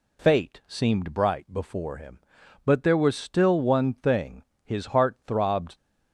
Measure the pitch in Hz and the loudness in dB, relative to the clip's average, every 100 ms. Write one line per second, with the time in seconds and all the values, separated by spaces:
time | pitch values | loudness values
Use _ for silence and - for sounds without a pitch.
0 | _ _ 160 143 87 - _ - 117 104 | _ _ 2 2 -2 -18 _ -2 0 0
1 | 87 78 101 78 - 95 92 95 80 71 | -2 -2 0 -2 -8 -10 -8 -8 -8 -10
2 | 71 62 _ _ - _ - 139 165 165 | -14 -20 _ _ -20 _ 0 2 2 2
3 | 151 - - - 185 175 123 131 131 120 | 2 0 -6 0 2 2 2 2 0 -2
4 | 139 117 69 64 _ _ _ 107 92 127 | 0 0 -2 -16 _ _ _ -8 -2 0
5 | 127 - - 110 101 101 85 - _ _ | 0 -4 -6 -2 0 -2 -6 -18 _ _
6 | _ | _